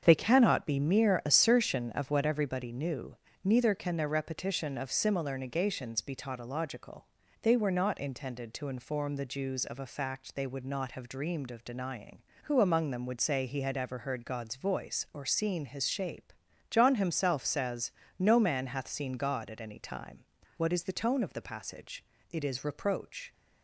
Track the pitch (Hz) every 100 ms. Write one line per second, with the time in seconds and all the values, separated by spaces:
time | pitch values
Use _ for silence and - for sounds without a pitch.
0 | - 160 - 262 214 - - 139 147 208
1 | 220 185 - - - 247 - 127 120 -
2 | 139 147 143 147 143 131 120 120 165 139
3 | 123 - _ _ 190 233 233 190 180 165
4 | 151 156 - 156 196 - 147 131 131 -
5 | 214 196 147 135 131 160 202 - 117 113
6 | - 135 147 123 120 143 165 - - -
7 | _ _ _ _ 220 240 208 180 196 -
8 | 139 127 131 120 117 - 143 131 - 147
9 | 143 139 135 139 135 131 - 127 135 -
10 | 135 131 - - 135 131 127 139 131 -
11 | 123 131 156 165 131 117 - 123 127 120
12 | - - _ - - 285 190 165 156 123
13 | 123 127 - 135 131 143 135 135 127 127
14 | 139 127 120 127 113 - 190 151 92 -
15 | - 151 139 - 214 180 135 139 - -
16 | 185 - _ - _ _ _ 226 254 240
17 | 185 - 185 147 - 151 127 120 - _
18 | - - 190 240 202 135 131 127 - -
19 | 139 123 139 127 101 110 110 104 - -
20 | - - _ _ _ - 165 175 - -
21 | 226 269 185 - - 110 - - - -
22 | _ _ _ 165 139 127 147 - 202 165
23 | - - - _ _ _